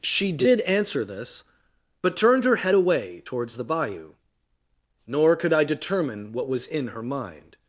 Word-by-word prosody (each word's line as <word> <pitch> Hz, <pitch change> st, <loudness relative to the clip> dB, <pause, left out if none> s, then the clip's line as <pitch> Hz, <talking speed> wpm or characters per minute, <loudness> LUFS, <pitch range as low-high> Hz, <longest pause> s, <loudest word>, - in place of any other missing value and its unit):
She 195 Hz, -1 st, +4 dB
did 225 Hz, +8 st, +4 dB
answer 200 Hz, +2 st, +1 dB
this, -, -, -8 dB, 0.6 s
but 180 Hz, -1 st, -1 dB
turned 245 Hz, +7 st, +5 dB
her 250 Hz, -2 st, +4 dB
head 190 Hz, -1 st, +2 dB
away 180 Hz, -, +1 dB
towards 120 Hz, -2 st, -5 dB
the 125 Hz, -, -7 dB
bayou. 105 Hz, -, -5 dB, 0.9 s
Nor 155 Hz, +6 st, +3 dB
could 170 Hz, -1 st, 0 dB
I 155 Hz, -1 st, +4 dB
determine 145 Hz, -, -3 dB
what 125 Hz, -, -5 dB
was 125 Hz, -2 st, -1 dB
in 140 Hz, -6 st, -5 dB
her 115 Hz, -1 st, -11 dB
mind. 100 Hz, -, -9 dB
155 Hz, 165 wpm, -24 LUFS, 120-185 Hz, 0.9 s, turned